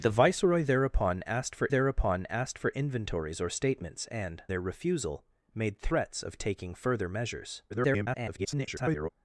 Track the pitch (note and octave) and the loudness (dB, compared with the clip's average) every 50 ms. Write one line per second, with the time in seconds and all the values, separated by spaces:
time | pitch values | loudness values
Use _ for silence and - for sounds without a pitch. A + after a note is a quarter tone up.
0 | - A2+ G#2 A2+ C3 F3 F#3+ - - F3+ F3 E3+ D#3 C3+ C3 C3 C3+ C3+ - - | 2 4 6 6 6 6 6 4 2 4 4 4 4 4 4 4 2 4 2 2
1 | G#2+ F#2 F2+ F#2 - - A2 B2 B2+ - - - B2 - C#3+ C3 C3+ C#3 C3 - | 2 2 0 0 -4 -4 -4 -4 -4 -6 -2 -2 0 2 4 4 4 4 2 2
2 | - G#2 F2+ F#2 F#2 - F#2+ A2+ C3 - - - - B2+ - C3 C#3+ D3 B2+ A#2 | 4 4 2 2 0 -4 -2 -4 -4 -4 -6 -2 -2 -2 0 0 -2 -2 -2 -2
3 | G#2+ - - E2+ D#2 D#2 E2 - F2 F2 - - - C3+ C3+ - F2 E2 - - | -2 -2 -2 -2 -2 -2 -2 -2 -2 -2 -2 0 0 0 0 0 -6 -10 -8 -10
4 | - - - A2+ G2+ F2 E2 E2+ - - F#2+ F2+ F2+ F#2 - - - E3+ F3+ D3+ | -10 -8 -6 -4 -4 -4 -6 -10 -6 -4 -2 -2 -2 -4 -6 -2 -2 0 0 0
5 | - D#2+ D2 - _ _ _ _ _ _ _ A2 A2+ G#2+ G#2 _ - - D#3+ D#3 | -2 -4 -6 -6 _ _ _ _ _ _ _ -2 -2 -2 -2 _ 0 2 2 2
6 | G#2 - - - - - - - - G#2+ G2 - F#2 F2+ F2 - - B2 B2 A2 | 0 -2 -6 -8 -8 -8 -8 -4 -2 -4 -2 -2 -6 -10 -10 -2 0 0 0 2
7 | F#2+ F2 F#2 G#2+ A#2+ - - - - - - - _ _ G#2 A2+ B2+ C#3+ C3+ G2+ | 0 -2 -2 -4 -4 -4 -6 -8 -10 -12 -12 -14 _ _ -2 0 2 2 2 2
8 | G#2 A#2 B2+ B2 A#2+ - - - - - - C#3 C3 - - - C3 D#3 D#3 - | 0 -2 -2 -4 -4 -8 -4 -4 -4 -2 -2 -4 -4 -4 -4 -2 0 0 0 0
9 | D#2 D2 _ _ | -4 -6 _ _